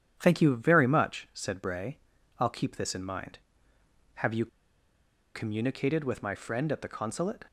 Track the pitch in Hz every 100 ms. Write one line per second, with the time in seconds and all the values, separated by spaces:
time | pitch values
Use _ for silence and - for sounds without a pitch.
0 | _ _ 180 165 160 120 135 170 123 151
1 | 110 - - - - 95 98 90 104 151
2 | _ _ _ _ 120 - 131 - 98 98
3 | 92 92 - - _ _ _ _ _ _
4 | _ - 117 113 113 _ _ _ _ _
5 | _ _ _ - 110 107 123 - 139 160
6 | 139 107 104 95 - 117 151 135 - -
7 | 110 - 180 233 -